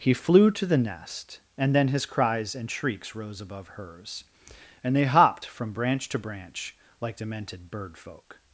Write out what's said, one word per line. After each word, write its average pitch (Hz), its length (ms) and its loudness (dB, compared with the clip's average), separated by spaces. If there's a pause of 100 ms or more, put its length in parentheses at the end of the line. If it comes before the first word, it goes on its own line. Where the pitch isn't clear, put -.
He 127 140 6
flew 196 340 8
to 208 160 -2
the 170 140 4
nest, - 600 -6 (180)
and 139 160 2
then 139 140 6
his 135 180 -2
cries 113 480 0
and 117 160 -8
shrieks 107 420 -6
rose 107 260 -10
above 98 380 -12
hers, 90 460 -14 (600)
and 127 120 0
they 139 100 4
hopped 135 400 4
from 110 300 -8
branch 127 340 -2
to 131 100 -4
branch 98 560 -10 (280)
like 113 160 -6
demented 107 520 -10
bird 95 280 -10
folk. - 420 -20 (140)